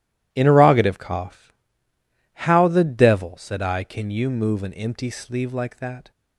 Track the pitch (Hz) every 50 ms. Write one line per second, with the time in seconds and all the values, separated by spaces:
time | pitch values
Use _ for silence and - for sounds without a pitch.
0 | _ _ _ _ _ _ _ 131 131 143 143 143 147 151 139 120 98 98 98 -
1 | - - 92 90 92 101 _ _ _ _ _ _ _ _ _ _ _ _ _ _
2 | _ _ _ _ _ _ _ - - 160 170 170 180 175 170 180 175 156 123 110
3 | 127 113 107 95 87 87 87 - - - 104 95 95 92 92 92 95 _ - 113
4 | 107 104 104 110 123 135 131 117 110 107 107 101 98 95 - 95 107 117 117 -
5 | 127 123 - - - - 120 123 127 123 131 123 120 123 - _ 131 123 123 127
6 | _ _ _ _ _ _ _